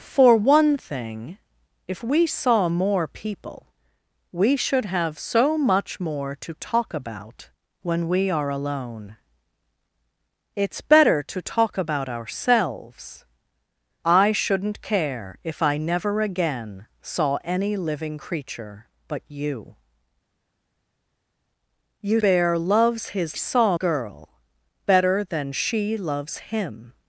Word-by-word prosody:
"For 255 -4 +7
one 290 +6 +5
thing, 120 - -9 0.5
if 185 +4 -7
we 295 +8 +3
saw 230 - +2
more 180 0 0
people, 210 +3 -10 0.6
we 210 +11 +2
should 265 0 +1
have 170 -6 -2
so 285 +7 +2
much 200 -10 +1
more 145 -5 -4
to 165 - -9
talk 230 +1 -2
about 115 -5 -10 0.3
when 170 -1 -2
we 190 +1 +1
are 150 -4 -1
alone." 125 -7 -6 1.4
"It's 200 -1 -3
better 305 - +7
to 185 +5 -7
talk 225 +3 0
about 150 -7 -2
ourselves. 120 - -2 0.8
I 185 +5 +6
shouldn't 210 0 -1
care 135 - -3
if 160 +1 -7
I 145 -2 +2
never 175 +7 -1
again 135 - -3 0.2
saw 145 -4 -1
any 195 +4 -2
living 155 -3 -4
creature 115 -9 -9 0.2
but 145 -3 -6
you. 145 -6 -7 2.2
You 220 +2 +1
bear 175 -4 +3
loves 225 +7 +2
his 175 -6 -4
saw 220 -8 +2
girl 135 - -3 0.6
better 185 +1 +4
than 150 -7 -5
she 220 - -1
loves 145 -5 -5
him." 125 - -7
175 Hz, 115 wpm, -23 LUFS, 145-210 Hz, 2.2 s, For